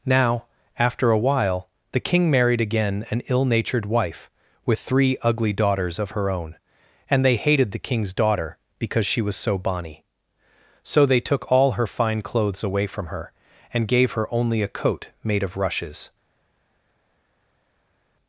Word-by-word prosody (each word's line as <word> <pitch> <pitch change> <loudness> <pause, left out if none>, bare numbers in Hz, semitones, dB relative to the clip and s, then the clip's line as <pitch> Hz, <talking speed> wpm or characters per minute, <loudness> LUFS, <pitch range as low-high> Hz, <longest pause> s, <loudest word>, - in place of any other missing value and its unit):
Now, 130 -3 +3 0.3
after 120 0 +2
a 110 - +4
while, 105 -8 0 0.2
the 130 - +1
king 175 +3 +2
married 120 -3 +4
again 105 -1 -1
an 115 - -2
ill 130 +1 +2
natured 115 -2 +1
wife, 110 -5 -2 0.4
with - - +1
three 130 0 +2
ugly 115 -2 +1
daughters 95 -3 0
of 105 -1 -3
her 100 -2 -2
own. 85 -4 -5 0.5
And 135 -1 +3
they 125 -2 +5
hated 135 -3 +3
the - - -6
king's 110 -7 -3
daughter 105 -7 0 0.2
because 115 -3 -1
she 115 - +2
was 105 -2 0
so 100 -4 +1
bonny. 85 -4 -5 0.8
So 145 -1 +5
they 130 -2 +4
took 125 0 -2
all 130 +1 +6
her 120 -2 -1
fine 110 -1 -1
clothes 105 -2 -1
away 100 0 -1
from 100 -3 -8
her, - - -9 0.4
and 115 -2 0
gave 125 0 +3
her 110 +1 -3
only 115 -2 +1
a 100 - -1
coat - - -3
made 105 -2 0
of 95 0 -5
rushes. 95 -2 -2
110 Hz, 160 wpm, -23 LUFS, 100-125 Hz, 0.8 s, all